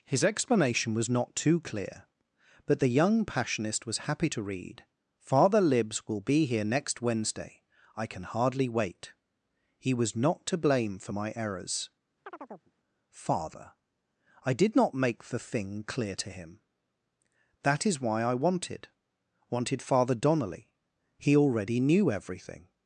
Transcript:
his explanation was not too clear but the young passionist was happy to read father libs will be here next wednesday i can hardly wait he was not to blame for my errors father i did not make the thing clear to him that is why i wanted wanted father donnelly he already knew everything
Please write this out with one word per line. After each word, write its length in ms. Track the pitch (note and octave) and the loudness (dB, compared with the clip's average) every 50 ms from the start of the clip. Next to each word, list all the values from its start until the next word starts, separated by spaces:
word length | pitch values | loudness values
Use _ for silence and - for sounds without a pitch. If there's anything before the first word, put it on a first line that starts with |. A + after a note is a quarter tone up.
| _ | _
his 200 | - C#3+ B2+ D3+ | -2 0 2 2
explanation 680 | G3+ G#3+ - - - A#3+ G#3 D3 B2 A#2+ - - A#2 G#2+ | 0 0 -2 0 2 2 4 4 2 0 0 -2 0 0
was 160 | A2+ A#2 A#2 | 0 0 2
not 260 | B2 A#2+ A#2+ _ _ | 0 0 0 _ _
too 240 | - - D3 E3+ E3+ | 0 2 2 2 2
clear 460 | - - - G#2 F#2 - - - - _ _ _ _ _ _ _ _ _ _ - _ | 0 -6 -6 -6 -6 -8 -10 -16 -20 _ _ _ _ _ _ _ _ _ _ -16 _
but 140 | - D3 - | 0 2 2
the 80 | C#3 | 2
young 380 | C3 A#2+ C#3 D#3+ G3 A3 A3+ G3+ | 2 4 4 4 4 4 2 0
passionist 600 | - - C3 A2+ - - - G#2+ A2 G#2 - - | 0 -2 -4 -2 -2 -4 -4 -4 -4 -4 -6 -6
was 240 | A2+ G#2 - - - | -6 -8 -6 -4 -6
happy 200 | D3 - E3+ C#3+ | -2 -2 -2 -2
to 120 | - B2 | -2 -4
read 420 | G#2 G2 G2 F2+ F2+ E2+ - - - _ _ _ _ _ _ _ | -6 -6 -8 -8 -10 -12 -16 -18 -20 _ _ _ _ _ _ _
father 420 | _ - C3+ C3+ E3 G3 G#3 G#3+ | _ 2 4 6 6 6 6 4
libs 460 | F#3+ D#3 C3 A#2+ A2 G#2+ A2 - _ | 4 6 4 4 2 0 -4 -10 _
will 140 | - A2 G#2 | -6 -6 -4
be 240 | G2 - C#3 D#3 D#3+ | 0 2 2 2 2
here 200 | A#2+ B2 G#2+ G#2 | 2 0 -2 0
next 360 | G#2+ A#2 C#3+ - - - - | 0 -2 -2 -2 -4 -8 -2
wednesday 600 | A#2+ A#2+ A#2 A2 A2 - - F#2+ E2 - - _ _ _ _ _ _ _ _ | -2 -2 0 0 -2 -4 -6 -8 -12 -12 -14 _ _ _ _ _ _ _ _
i 120 | G#2+ A2+ | -8 -8
can 160 | - - F#2+ F2+ | -8 -8 -12 -12
hardly 440 | - - A2+ A#2+ C3 B2+ C3+ C3+ | -6 -2 0 0 0 2 0 -2
wait 460 | B2 A2+ A#2 G#2+ F2+ - _ - - - _ _ _ _ _ _ _ _ _ _ _ _ | 0 0 -2 -2 -2 -4 _ -20 -20 -20 _ _ _ _ _ _ _ _ _ _ _ _
he 160 | _ - C3 C3 | _ -2 -2 0
was 220 | A#2 A#2+ G#2 - | 0 0 -2 0
not 300 | A2 B2 D#3 F3+ - _ | 0 0 0 0 -2 _
to 100 | - F#3+ | -6 -4
blame 400 | E3+ D#3 D3+ C3+ B2+ A2+ G#2 F#2+ | 0 2 2 2 2 0 -4 -6
for 160 | F#2+ - - | -8 -10 -8
my 220 | G2+ G2+ G#2 A2 - | -6 -6 -6 -6 -6
errors 560 | A#2 A2+ G#2+ G2 F2+ F#2 F2 - - - - _ _ _ _ _ _ _ F#4+ - D#4 D4 _ G#3+ E3+ _ _ _ _ _ _ _ _ _ _ | -6 -6 -6 -6 -8 -8 -8 -6 -6 -8 -10 _ _ _ _ _ _ _ -20 -18 -18 -18 _ -18 -20 _ _ _ _ _ _ _ _ _ _
father 640 | _ - - - C3+ F#2+ D#2+ D#3 - D#2+ D#2 - _ _ _ _ _ _ _ _ _ _ _ _ _ - _ | _ -10 -4 -4 -2 -2 -4 -8 -12 -16 -20 -20 _ _ _ _ _ _ _ _ _ _ _ _ _ -6 _
i 100 | C3 C3 | -4 2
did 220 | A2 F#3 A3 - | 2 2 4 4
not 300 | C#4+ A#3 F3+ - C3 C3 | 4 4 4 2 0 0
make 200 | B2 A2 _ - | 0 -2 _ -10
the 140 | - B2+ A2+ | -8 -8 -8
thing 440 | - - - A#2 G2 G2 G2+ G#2+ G#2 | -8 -6 -6 -6 -4 -4 -8 -10 -8
clear 320 | - - - A2+ G2+ F#2 | -6 -6 -4 -4 -4 -4
to 140 | - - G2+ | -8 -8 -10
him 320 | F2+ F#2 E2+ D#2+ - - _ _ _ _ _ _ _ _ _ _ _ _ _ _ _ _ _ _ _ _ | -12 -14 -16 -16 -20 -20 _ _ _ _ _ _ _ _ _ _ _ _ _ _ _ _ _ _ _ _
that 240 | - C#3+ C#3+ D3 - | 0 0 0 2 0
is 160 | A3 F3 C3 | -2 -2 0
why 220 | C3 A2 G#2+ A2 A#2 | -2 0 0 0 0
i 100 | A#2+ B2+ | 0 0
wanted 540 | B2 C#3 F3 F#3 F3 - - G2 - - - _ _ _ _ _ _ _ _ _ _ _ _ | 2 2 0 0 0 -4 -8 -12 -12 -14 -20 _ _ _ _ _ _ _ _ _ _ _ _
wanted 300 | B2 A#2+ A#2+ - C#3 B2 | -4 -4 -2 -2 -4 -4
father 340 | - - C#3 B2+ B2 A#2+ C3 | 0 2 4 4 4 2 0
donnelly 580 | A2 - C#3+ E3 D#3 A#2+ F#2 D#2+ - - _ _ _ _ _ _ _ _ _ _ _ | 2 4 2 4 2 0 -4 -6 -12 -16 _ _ _ _ _ _ _ _ _ _ _
he 180 | - C#3+ C#3+ | 2 4 6
already 420 | D3 D3 C#3+ A#2+ A2 G2+ G#2 A#2 B2 | 6 6 4 2 0 0 0 0 2
knew 300 | B2+ C#3+ D#3+ G3+ G#3 D3 | 4 4 4 4 4 2
everything 640 | G#2 F2+ - - F#2 F#2 - - E2+ - - _ _ _ _ | 0 -2 -6 -8 -12 -10 -10 -16 -16 -16 -20 _ _ _ _